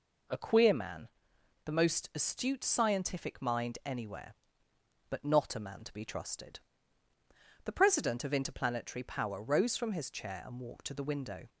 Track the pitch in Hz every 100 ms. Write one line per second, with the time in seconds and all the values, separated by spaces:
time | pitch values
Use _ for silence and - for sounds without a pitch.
0 | _ _ _ 131 - 220 233 147 90 82
1 | 110 _ _ _ _ _ - 156 170 -
2 | - 147 - - 247 269 - - 220 196
3 | 185 175 - - 127 120 120 117 - 123
4 | 110 98 - - _ _ _ _ _ _
5 | _ - 147 147 - 117 101 98 98 104
6 | 110 87 - - - - _ _ _ _
7 | _ _ _ - - - - - 392 -
8 | 147 120 139 139 135 - 127 120 - 123
9 | - - 107 98 113 151 233 - 226 185
10 | 135 - 104 92 - 123 123 - - 139
11 | 143 147 120 95 117 _